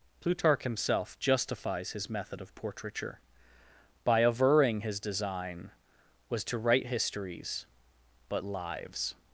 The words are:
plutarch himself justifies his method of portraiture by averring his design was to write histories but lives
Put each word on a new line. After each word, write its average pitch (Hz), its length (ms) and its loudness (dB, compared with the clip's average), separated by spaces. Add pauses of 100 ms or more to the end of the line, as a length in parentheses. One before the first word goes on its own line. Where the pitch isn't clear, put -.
(200)
plutarch 165 440 0
himself 110 560 -2
justifies 98 720 -2
his - 180 -8
method 104 320 -6
of - 140 -12
portraiture - 640 -8 (840)
by 113 180 6
averring 120 600 6
his 104 200 -4
design 95 720 -4 (580)
was 117 160 -2
to - 120 -4
write 117 300 4
histories 104 800 -6 (640)
but 95 160 -2
lives 90 720 -6 (180)